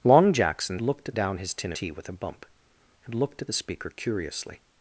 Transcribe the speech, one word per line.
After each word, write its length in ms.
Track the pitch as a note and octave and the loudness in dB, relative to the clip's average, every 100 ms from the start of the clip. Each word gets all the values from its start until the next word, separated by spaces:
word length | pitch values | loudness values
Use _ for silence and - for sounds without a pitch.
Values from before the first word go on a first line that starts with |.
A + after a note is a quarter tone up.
Long 300 | B2 C#3+ G3 | 10 8 8
Jackson 460 | C#3 F2 - - F#2 | 4 2 0 -6 -2
looked 280 | A#2 C#3 - | -2 -4 -6
down 240 | A2 G2 F#2+ | -2 -2 -2
his 140 | F#2 | -8
tin 200 | - F#2 | -8 -6
tea 200 | E2 F2+ | -6 -6
with 160 | D#2 - | -8 -12
a 40 | |
bump 340 | F#2 F2+ C#2+ - _ _ _ _ _ - | -8 -10 -10 -20 _ _ _ _ _ -8
and 80 | |
looked 280 | A#2 C#3 - | -4 -4 -4
at 60 | - | -6
the 60 | |
speaker 380 | - - F2 - | -6 -6 -10 -10
curiously. 720 | - - G#2 D2+ - - - _ _ | -8 -4 -4 -4 -10 -12 -16 _ _